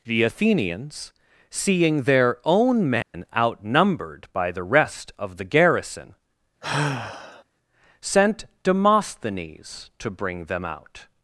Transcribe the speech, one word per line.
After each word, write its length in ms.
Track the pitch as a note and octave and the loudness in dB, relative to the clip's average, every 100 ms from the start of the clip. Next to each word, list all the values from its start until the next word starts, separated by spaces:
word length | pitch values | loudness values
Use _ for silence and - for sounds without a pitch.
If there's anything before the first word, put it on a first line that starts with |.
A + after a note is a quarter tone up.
The 180 | A#2 A2+ | 0 2
Athenians, 880 | A2+ - G#3+ G3 F#2 F2 D3 - - _ _ _ _ | 2 2 2 2 0 -6 -10 -14 -16 _ _ _ _
seeing 520 | - - F3+ E3 D3+ | -4 0 2 2 2
their 360 | B2+ C3+ B2 - | 2 4 4 2
own 460 | D3+ F#3 B3+ A#3+ D#3+ | 2 2 4 2 2
men 360 | A#2 - E2+ - A2+ | 0 -4 -12 -4 0
outnumbered 880 | A#2 - G#2 C#3 G3+ C#3 D#2+ D2 - | 0 -2 0 2 2 -2 -10 -14 -10
by 180 | G2 F2+ | -4 -4
the 120 | F2+ | -4
rest 480 | F2+ C#3 B2+ - - - | 2 2 2 -6 -18 -12
of 180 | G2 F2+ | -10 -8
the 80 | |
garrison, 720 | F#2 D3 F3 A#2 - - - _ _ _ _ _ - D3 D3 C3 G#2+ - - - _ _ _ _ _ _ | 0 4 4 2 -4 -14 -16 _ _ _ _ _ -6 -2 -2 -4 -10 -14 -20 -20 _ _ _ _ _ _
sent 460 | - G3 G#3 G3+ - _ | 0 4 4 0 -12 _
Demosthenes 1300 | F#3+ F#3+ G3+ G#3+ - - A2+ F#2+ D#2+ D#2+ E2 - - _ | 0 2 4 4 0 -8 -6 -6 -8 -14 -18 -18 -20 _
to 100 | A#2+ | -8
bring 380 | F#2 F#2+ F2 D#2+ | -4 -6 -6 -6
them 180 | F2+ | -6
out. 440 | F2 D2+ - - - _ | -4 -10 -14 -20 -20 _